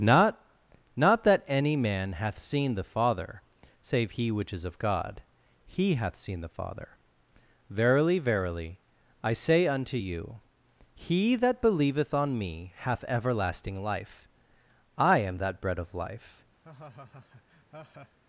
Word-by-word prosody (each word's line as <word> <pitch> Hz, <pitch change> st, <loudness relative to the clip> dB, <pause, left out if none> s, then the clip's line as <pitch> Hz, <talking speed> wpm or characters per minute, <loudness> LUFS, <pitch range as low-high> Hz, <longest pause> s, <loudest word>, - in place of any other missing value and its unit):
Not -, -, +6 dB, 0.5 s
not 225 Hz, 0 st, +5 dB
that 200 Hz, -3 st, +6 dB
any 140 Hz, +2 st, +2 dB
man 100 Hz, -7 st, -1 dB
hath 105 Hz, +3 st, -5 dB
seen 140 Hz, -3 st, +1 dB
the 95 Hz, -4 st, -4 dB
Father, 115 Hz, +4 st, -1 dB, 0.4 s
save 115 Hz, -6 st, -1 dB
he 115 Hz, -1 st, -2 dB
which 105 Hz, -1 st, -3 dB
is 90 Hz, -3 st, -7 dB
of 90 Hz, -, -9 dB
God, -, -, -2 dB, 0.5 s
he 185 Hz, 0 st, +1 dB
hath 120 Hz, -8 st, -3 dB
seen 95 Hz, -4 st, -7 dB
the 85 Hz, -, -10 dB
Father. -, -, -11 dB, 0.7 s
Verily, 130 Hz, -, +4 dB
verily, 95 Hz, -, -2 dB, 0.4 s
I 110 Hz, -, +1 dB
say 165 Hz, +9 st, +4 dB
unto 135 Hz, -2 st, -2 dB
you, 95 Hz, +1 st, -7 dB, 0.5 s
He 195 Hz, +9 st, +1 dB
that 250 Hz, 0 st, +1 dB
believeth 150 Hz, -, +2 dB
on 145 Hz, -3 st, +1 dB
me 90 Hz, -2 st, -8 dB
hath 125 Hz, -3 st, -3 dB
everlasting 100 Hz, -6 st, -2 dB
life. 105 Hz, -2 st, -7 dB, 0.7 s
I -, -, +7 dB
am 95 Hz, -2 st, -2 dB
that 95 Hz, -1 st, -4 dB
bread 95 Hz, -2 st, -3 dB
of 90 Hz, +2 st, -9 dB
life. 85 Hz, -7 st, -11 dB
115 Hz, 130 wpm, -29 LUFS, 95-145 Hz, 0.7 s, I